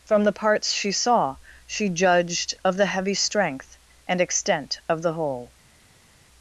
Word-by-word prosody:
From 210 -1 +3
the 210 - +4
parts 215 +1 +1
she 200 - -1
saw, 200 - +2 0.3
she 210 -2 -2
judged 175 -1 +2
of 190 -1 +2
the 200 +1 +3
heavy 190 +2 -2
strength 160 - -1 0.3
and 180 - -1
extent 175 -3 0
of 165 -1 -1
the 175 -2 0
whole. 135 -7 -6
180 Hz, 150 wpm, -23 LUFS, 165-205 Hz, 0.3 s, the